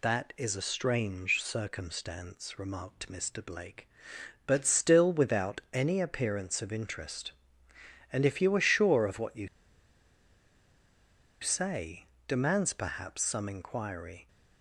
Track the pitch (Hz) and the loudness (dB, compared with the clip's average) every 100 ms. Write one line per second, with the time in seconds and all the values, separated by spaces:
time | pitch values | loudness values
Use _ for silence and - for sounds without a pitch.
0 | 117 120 - - 120 98 - - 127 120 | 2 0 -2 -6 -4 -2 -4 -2 2 2
1 | 107 92 92 92 - 117 104 - 87 - | 0 -2 0 0 0 -4 -4 -6 -8 -8
2 | - 87 90 - - - 98 95 87 _ | -8 -10 -12 -12 -12 -8 -6 -6 -8 _
3 | - 92 - - 101 85 90 - - - | -12 -8 -8 -8 -10 -10 -10 -14 -20 -20
4 | - - - - - 139 - - - 165 | -16 -14 -14 -12 0 2 4 2 8 8
5 | 180 165 131 107 95 - _ 123 143 190 | 8 4 4 4 0 -6 _ -2 0 0
6 | 175 - 117 104 92 - 98 110 110 - | -2 -2 0 0 -4 -6 -4 -4 -6 -8
7 | 78 - - _ _ _ - - - - | -10 -10 -12 _ _ _ -20 -20 -20 -20
8 | - 131 139 - 185 196 - - 208 135 | -6 2 2 4 2 4 4 4 6 6
9 | 104 107 110 - 101 _ _ - _ _ | 4 0 -6 -6 -10 _ _ -20 _ _
10 | _ _ _ _ _ _ _ _ _ _ | _ _ _ _ _ _ _ _ _ _
11 | _ _ _ _ - - 190 143 82 85 | _ _ _ _ -4 -2 0 -2 -6 -10
12 | - _ - 127 139 202 185 - 92 - | -20 _ -2 2 4 2 0 -2 -4 -4
13 | 90 - - 113 101 98 - 123 107 87 | -8 -4 -4 -2 -4 -8 -6 -4 -4 -6
14 | 85 87 - _ _ _ | -10 -14 -20 _ _ _